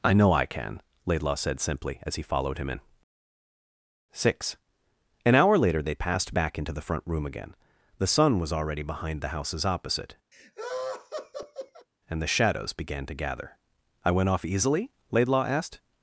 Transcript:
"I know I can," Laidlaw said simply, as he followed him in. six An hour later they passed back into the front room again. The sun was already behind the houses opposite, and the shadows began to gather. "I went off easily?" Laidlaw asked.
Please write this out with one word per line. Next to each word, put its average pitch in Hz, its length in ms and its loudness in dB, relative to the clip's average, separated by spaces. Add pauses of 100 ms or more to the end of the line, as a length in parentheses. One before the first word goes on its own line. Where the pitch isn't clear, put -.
"I 110 100 6
know 101 200 8
I 67 140 2
can," 53 340 -8 (240)
Laidlaw 76 300 0
said 67 240 -4
simply, 69 440 -4
as - 120 -6
he 78 80 -6
followed 67 340 -2
him 69 140 -4
in. 57 100 -6 (1300)
six - 440 -2 (720)
An 120 80 8
hour 185 240 8
later 82 240 4
they 76 120 -2
passed - 380 -4
back 82 260 -2
into 78 140 -6
the 73 80 -6
front 76 260 -4
room 78 220 -2
again. - 300 -10 (420)
The 95 80 0
sun 143 320 4
was 80 140 -2
already 76 320 -2
behind 78 380 -6
the 69 120 -6
houses 78 320 -4
opposite, - 480 -4 (2000)
and 80 120 -4
the 78 60 -2
shadows 95 460 0
began 73 320 -8
to 71 100 -10
gather. 67 420 -8 (460)
"I 90 80 2
went 92 160 4
off 95 160 0
easily?" 131 480 0 (180)
Laidlaw 123 360 2
asked. 139 340 -4 (240)